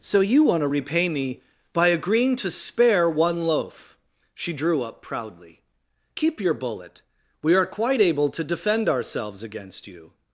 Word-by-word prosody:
"So 200 - +3
you 235 +11 +5
want 170 - +2
to 145 - 0
repay 145 +5 0
me 135 -4 -5 0.3
by 175 +1 +4
agreeing 225 +10 +1
to 190 - -1
spare 200 -5 +4
one 165 +1 0
loaf." 160 -2 -4 0.4
She 170 - -4
drew 155 -1 0
up 115 -1 -10
proudly. 85 - -11 0.5
"Keep 315 -5 -1
your 180 -5 +1
bullet. 110 - -9 0.4
We 160 +3 +3
are 190 -1 +4
quite 230 +7 -2
able 150 -7 +3
to 165 - -5
defend 210 +7 -1
ourselves 105 -1 -2
against 100 -4 -11
you." 85 -5 -18
165 Hz, 165 wpm, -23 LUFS, 130-190 Hz, 0.5 s, you